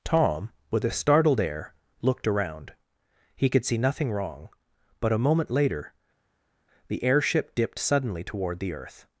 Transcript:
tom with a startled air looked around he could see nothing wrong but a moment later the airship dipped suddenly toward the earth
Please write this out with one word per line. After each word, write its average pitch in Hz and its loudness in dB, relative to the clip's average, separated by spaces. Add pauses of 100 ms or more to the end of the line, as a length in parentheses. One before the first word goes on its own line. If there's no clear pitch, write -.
tom 107 2 (200)
with 110 0
a 117 0
startled 147 2
air 78 -4 (260)
looked 123 0
around 90 -2 (640)
he 135 0
could - 2
see 117 0
nothing 131 -2
wrong 90 -6 (500)
but 113 2
a 107 2
moment 151 2
later 117 0 (960)
the - -4
airship 143 2
dipped - -2
suddenly 120 -2
toward 90 -4
the 95 -4
earth - -12 (140)